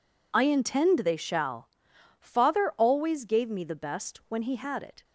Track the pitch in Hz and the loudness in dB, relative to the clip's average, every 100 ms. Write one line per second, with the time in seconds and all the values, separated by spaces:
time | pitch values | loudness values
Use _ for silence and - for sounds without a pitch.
0 | _ _ _ 226 277 285 - 269 349 330 | _ _ _ 0 2 2 0 2 2 4
1 | 170 165 - 170 143 120 - _ _ _ | 2 -2 -2 -2 -2 -6 -14 _ _ _
2 | _ _ - 240 262 359 403 - 233 285 | _ _ -4 2 4 4 -2 2 2 4
3 | 320 311 214 220 240 202 156 156 147 160 | 0 -4 0 0 0 -6 -6 -6 -6 -6
4 | - - _ 233 233 247 269 254 - - | -8 -16 _ -6 -4 -6 -6 -8 -10 -20
5 | _ | _